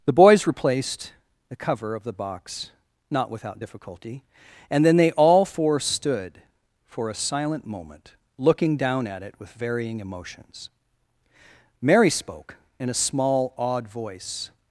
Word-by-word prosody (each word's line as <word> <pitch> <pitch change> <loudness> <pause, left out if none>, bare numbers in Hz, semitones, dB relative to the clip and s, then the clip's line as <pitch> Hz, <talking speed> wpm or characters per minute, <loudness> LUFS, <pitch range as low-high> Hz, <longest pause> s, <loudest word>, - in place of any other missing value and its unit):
The 145 - +2
boys 195 +1 +9
replaced 135 -5 -2 0.4
the - - -13
cover 110 0 -5
of 110 -2 -9
the 120 0 -8
box, 95 -3 -10 0.4
not - - -2
without - - -11
difficulty, 115 +9 -15 0.5
and 145 +2 +3
then 165 0 +7
they 165 -1 +6
all 170 +6 +7
four 155 -6 -1
stood 95 - -3 0.4
for 110 - -7
a 110 - -8
silent 150 +3 -4
moment 80 -8 -14 0.3
looking 160 +2 +2
down 130 -2 -2
at 95 -1 -11
it 100 - -15
with 105 - -18
varying 115 -1 -6
emotions. 90 -3 -14 1.1
Mary - - +6
spoke - - -7 0.2
in 125 -1 -5
a - - -6
small 135 -1 0
awed 120 -2 -4
voice. 105 -4 -9
125 Hz, 145 wpm, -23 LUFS, 105-150 Hz, 1.1 s, boys